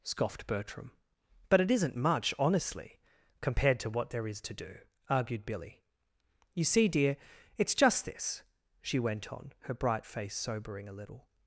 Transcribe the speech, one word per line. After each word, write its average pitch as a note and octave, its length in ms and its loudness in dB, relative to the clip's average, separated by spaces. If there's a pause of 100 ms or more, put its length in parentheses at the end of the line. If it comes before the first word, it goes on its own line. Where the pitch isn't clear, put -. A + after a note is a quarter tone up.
scoffed - 440 -4
Bertram. G#2 440 -6 (580)
"But F#3 120 8
it F#3 100 2
isn't F#3+ 240 2
much, B2+ 440 2
honestly D#3 600 0 (420)
compared C3 400 2
to A#2 80 -4
what A#2 220 -4
there A2+ 160 -4
is G#2+ 140 -6
to - 120 -10
do," - 260 -12 (300)
argued B2 360 0
Billy. G2 380 -8 (720)
"You E3+ 100 0
see, A3 240 4
dear, C#3 300 2 (400)
it's - 180 0
just - 320 6
this," - 380 -8 (380)
she - 180 0
went G#2+ 320 -2
on, - 280 -12
her - 140 -6
bright A#2 320 0
face G#2 320 -8
sobering G#2+ 520 -6
a G2 60 -12
little. G2+ 340 -14 (180)